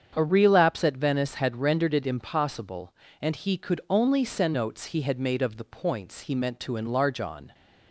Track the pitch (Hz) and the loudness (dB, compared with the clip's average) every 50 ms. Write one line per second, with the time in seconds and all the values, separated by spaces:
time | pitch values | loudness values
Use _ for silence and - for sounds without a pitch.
0 | _ _ - 160 160 151 180 196 202 202 196 185 165 165 - - - 156 139 127 | _ _ -4 -2 0 4 4 6 6 8 8 8 6 6 4 2 0 0 0 2
1 | 151 147 139 139 139 139 - - 135 127 120 120 135 147 156 160 165 160 147 147 | 0 2 2 2 0 -2 -2 -2 -2 -2 0 0 0 2 2 2 2 2 0 0
2 | 135 135 127 120 - - - 160 147 143 - - 110 92 95 90 87 - _ _ | 0 0 -4 -4 -6 -2 -2 0 0 0 -4 -10 -10 -8 -10 -10 -10 -12 _ _
3 | - - - _ - - 156 - - 196 190 175 - - 180 - - _ 190 214 | -20 -20 -16 _ -6 -4 -4 -4 -2 -4 -4 -4 -2 -4 -4 -4 -2 _ 2 2
4 | 240 262 277 277 262 - - - 185 160 156 127 113 110 - - - - - 160 | 4 2 2 0 0 -2 0 0 0 0 2 0 -2 -2 -4 -10 -14 -6 -4 -4
5 | 135 139 131 123 131 127 127 123 131 117 107 110 113 _ - - - 175 131 107 | -2 -2 -2 -2 -2 -2 0 0 -2 -2 -4 -8 -14 _ -14 -6 -4 -4 -4 -4
6 | 92 - - - - - 139 127 127 127 120 _ - - 120 110 110 117 120 127 | -8 -12 -16 -14 -6 -4 -2 -2 -2 -2 -4 _ -6 -6 -4 -4 -4 -2 0 0
7 | 143 143 127 - 107 82 78 73 69 64 - _ _ _ _ _ _ _ | 0 0 -2 -4 -8 -8 -8 -12 -16 -20 -20 _ _ _ _ _ _ _